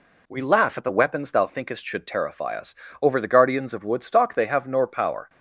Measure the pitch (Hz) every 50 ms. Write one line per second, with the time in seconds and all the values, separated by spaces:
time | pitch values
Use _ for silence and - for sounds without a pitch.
0 | _ _ _ _ _ _ 127 131 131 131 185 214 208 - - - - 107 95 101
1 | 127 147 - 147 143 135 - 113 98 - - 135 127 - 123 - - - - 95
2 | _ - - 101 80 73 - - 69 60 55 53 - - - - - - - -
3 | 143 143 127 131 107 98 123 127 127 131 131 135 135 123 117 104 101 104 117 123
4 | - - - 233 247 233 - - 110 107 139 139 123 131 131 131 127 120 - -
5 | 104 82 65 50 - _ _ _